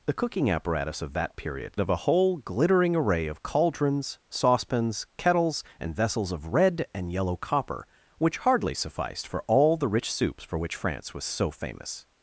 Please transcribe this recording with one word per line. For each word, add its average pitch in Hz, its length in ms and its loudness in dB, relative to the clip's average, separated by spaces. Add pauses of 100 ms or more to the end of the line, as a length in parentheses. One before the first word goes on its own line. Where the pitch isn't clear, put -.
The 143 60 0
cooking 190 360 0
apparatus 78 540 0
of 71 100 -8
that 82 220 -2
period 67 440 -6
of 95 80 2
a 90 100 2
whole 180 400 2
glittering 175 580 2
array 90 320 2
of 76 160 -8
cauldrons, 143 760 0 (100)
saucepans, 120 800 0 (100)
kettles, 170 460 2 (180)
and 80 140 -4
vessels 107 380 0
of 82 220 -6
red 170 380 2
and 90 200 -6
yellow 90 240 0
copper, - 500 -4 (320)
which 160 200 2
hardly 202 360 2
sufficed - 540 -6
for - 180 -6
all 147 300 4
the 156 120 0
rich 107 240 0
soups - 300 -2
for - 160 -6
which 82 160 -4
France - 400 -6
was - 100 -10
so - 280 -4
famous. - 540 -12 (180)